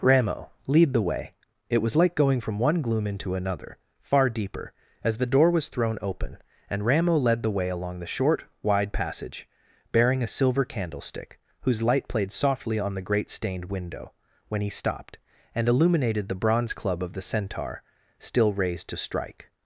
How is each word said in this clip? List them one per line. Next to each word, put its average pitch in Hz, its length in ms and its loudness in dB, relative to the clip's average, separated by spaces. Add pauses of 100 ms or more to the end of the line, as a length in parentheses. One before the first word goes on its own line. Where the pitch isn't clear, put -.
Ramo, 123 480 2 (160)
lead 147 280 4
the 120 80 4
way." 80 320 -4 (360)
It 117 80 2
was 110 180 0
like 175 200 4
going 135 260 2
from 104 160 -4
one 151 240 0
gloom 113 240 0
into 98 300 -4
another 92 420 -6 (240)
far 135 280 2
deeper, 107 440 -6 (300)
as 113 160 0
the 123 80 0
door 139 240 4
was 170 180 0
thrown 113 320 -2
open, 95 380 -4 (320)
and 101 140 -2
Ramo 165 320 2
led 117 260 2
the 110 80 0
way 92 180 0
along 90 300 -4
the 87 80 -6
short, - 380 0 (180)
wide 101 300 2
passage, - 540 -4 (440)
bearing 127 320 4
a 113 40 0
silver 127 380 2
candlestick, - 760 -8 (220)
whose 113 220 0
light 131 240 2
played 101 240 -2
softly 131 480 0
on 98 160 -2
the 95 60 -4
great 104 280 -2
stained 92 360 -4
window 90 480 -8 (340)
when 104 140 -2
he 104 100 -2
stopped, - 480 -6 (340)
and 117 160 0
illuminated 123 600 2
the 95 120 -4
bronze 113 320 2
club 90 300 -2
of 85 100 -6
the 98 80 -6
centaur, 92 600 -4 (360)
still 110 340 2
raised 90 340 -2
to 85 100 -8
strike. - 540 -6 (140)